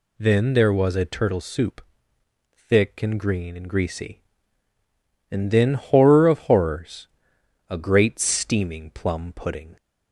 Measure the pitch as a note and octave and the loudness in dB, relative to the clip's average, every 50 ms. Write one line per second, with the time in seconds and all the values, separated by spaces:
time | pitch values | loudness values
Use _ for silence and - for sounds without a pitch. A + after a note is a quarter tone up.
0 | _ _ _ _ G#2+ A2 G#2 G2+ A2 C3 C3+ A#2+ A2+ G#2+ G2 G2 F#2+ F#2 F2 F#2+ | _ _ _ _ 0 2 2 2 2 0 2 2 2 2 2 0 -2 -2 -2 -2
1 | F2+ E2+ - - A#2 G2+ F#2 F2+ - - - - A#2+ F#2+ _ - - _ _ _ | -4 -4 -4 -4 -4 -4 -4 -6 -8 -8 -6 -4 -4 -4 _ -12 -20 _ _ _
2 | _ _ _ _ _ _ _ _ _ _ _ _ _ _ A#2+ G#2+ G2+ - _ - | _ _ _ _ _ _ _ _ _ _ _ _ _ _ 2 2 2 2 _ -8
3 | A2 G#2+ A2 G#2 G2+ G2+ F#2+ F2 F2 F2 F2 F2 F2+ F2+ F#2+ G2 F2+ E2+ - - | -6 -4 -4 -4 -2 -4 -4 -4 -6 -10 -12 -14 -12 -4 -2 -2 -2 -2 -6 -12
4 | - - - _ _ _ _ _ _ _ _ _ _ _ _ _ _ _ _ _ | -14 -14 -14 _ _ _ _ _ _ _ _ _ _ _ _ _ _ _ _ _
5 | _ _ _ _ _ _ G2+ G2+ G2+ G2 G#2+ A2+ A#2+ C3 C#3+ B2+ - - - C3+ | _ _ _ _ _ _ -6 -6 -4 2 2 2 2 2 -2 -4 -2 2 4 6
6 | C3+ C#3+ D3 D3+ D#3+ E3 D#3 - - - B2 G2 E2+ D#2+ D2+ E2 E2 - - - | 8 8 6 6 6 4 2 0 2 2 2 4 4 0 -4 -8 -12 -16 -18 -20
7 | - _ _ _ _ _ _ _ _ _ _ _ _ _ F#2+ E2+ D#2 F#2+ F#2+ G2+ | -20 _ _ _ _ _ _ _ _ _ _ _ _ _ -10 -10 -2 2 4 4
8 | G#2 A2+ - - - - - - - - A#2+ G#2+ G2 E2+ D#2+ D#2+ D#2+ D2+ _ - | 4 2 -2 -4 -4 -4 -2 -4 -2 -2 -2 -2 -2 -4 -8 -12 -14 -16 _ -6
9 | - F#2 E2 D#2+ E2+ F2 - - - F2 - D2+ D#2 D#2+ - _ _ _ _ _ | -4 -4 -4 -4 -8 -12 -12 -8 -8 -8 -8 -8 -14 -18 -20 _ _ _ _ _
10 | _ _ | _ _